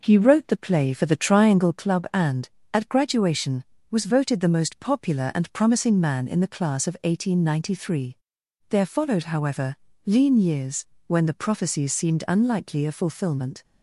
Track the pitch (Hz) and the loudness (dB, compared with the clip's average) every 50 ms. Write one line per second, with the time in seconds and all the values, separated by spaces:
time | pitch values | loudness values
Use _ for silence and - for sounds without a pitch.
0 | - - 208 202 196 254 294 311 - - 208 - - - 185 156 135 131 131 - | 6 6 6 6 8 6 6 4 4 -2 -4 -4 0 0 0 2 2 0 0 -2
1 | 175 151 - - - - 202 202 220 220 202 180 185 170 165 - - 202 185 180 | 0 0 0 0 2 2 4 6 6 6 6 4 4 2 0 0 -2 -2 -2 -2
2 | 175 - - 196 170 147 131 127 127 - _ - - _ - 214 214 _ - 262 | -2 -4 -2 -2 0 0 -2 -4 -6 -8 _ -20 -16 _ -4 -4 -2 _ 0 0
3 | 294 - - 240 202 175 151 - - 143 131 131 - _ - _ _ _ - 226 | 0 0 0 0 0 0 0 -2 -4 -4 -4 -4 -6 _ -20 _ _ _ -4 -4
4 | 208 185 233 269 269 - 262 180 185 170 170 165 160 - - _ - - 277 - | -2 2 0 0 2 0 -2 0 2 2 2 2 0 -4 -6 _ -4 -4 -4 -2
5 | - - 151 135 131 127 - - 170 - _ - 214 226 240 226 - 247 208 190 | -2 -4 -2 -2 -2 -4 -4 -4 -6 -6 _ 0 2 2 2 2 2 2 2 2
6 | 165 151 135 127 127 - - 175 185 - - - 180 151 139 131 - 180 170 - | 2 0 0 -2 -4 -2 -2 -2 -2 -2 -4 -6 -4 -4 -2 -2 -4 -6 -6 -4
7 | - 170 165 - - 196 180 180 170 160 151 156 160 - 196 - - - 175 143 | -4 -4 -4 -2 -2 -2 0 0 2 0 0 -2 -2 -4 -6 -6 -4 -4 -4 -4
8 | 131 127 131 _ _ _ _ _ _ _ _ _ _ _ - 202 196 - - 294 | -4 -6 -10 _ _ _ _ _ _ _ _ _ _ _ 0 0 0 0 -2 -4
9 | 311 277 233 175 151 165 156 156 147 143 139 - 135 131 139 _ - _ _ _ | -2 0 -2 -2 -2 -2 -4 -2 -2 -2 -2 -4 -6 -6 -6 _ -18 _ _ _
10 | _ 202 202 247 277 285 262 226 190 170 156 139 131 131 143 - - _ - - | _ 0 2 2 4 4 4 4 2 2 0 -2 -4 -6 -8 -10 -12 _ -20 -20
11 | _ _ 170 170 165 160 151 _ - 214 214 - 185 165 - 160 143 139 - - | _ _ 0 0 0 0 -2 _ -4 -4 -4 -2 -4 -4 -2 -4 -4 -4 -4 -2
12 | - 165 160 156 - - 180 202 233 247 233 180 - - - 147 147 151 151 - | -2 -2 -2 -2 -2 -2 0 0 0 0 -2 -4 -6 -6 -4 -4 -4 -4 -4 -4
13 | 196 165 - - 202 175 147 131 131 127 - - _ _ _ _ | -4 -4 -4 -4 -4 -4 -4 -4 -6 -8 -10 -12 _ _ _ _